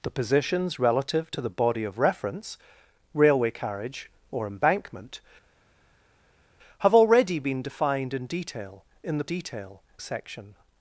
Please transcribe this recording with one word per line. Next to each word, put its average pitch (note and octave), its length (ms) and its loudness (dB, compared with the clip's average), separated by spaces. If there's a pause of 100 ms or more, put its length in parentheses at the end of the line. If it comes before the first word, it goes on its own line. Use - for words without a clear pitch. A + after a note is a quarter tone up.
The - 80 -4
positions C#3+ 680 0
relative C3 520 2
to - 100 -8
the A#2 80 -4
body A#2 340 0
of G2+ 160 -6
reference D3+ 580 -2 (560)
(railway C#3 380 4
carriage A2 580 -8 (220)
or A2 160 -4
embankment) A2+ 760 -2 (1600)
have G3 160 4
already A3+ 440 6
been C3 240 -2
defined C3+ 500 -2
in B2+ 140 -4
detail A2 580 -10 (200)
in D#3 140 -4
the D3 60 -4
detail G2+ 580 -8 (160)
section. G#2 560 -12 (260)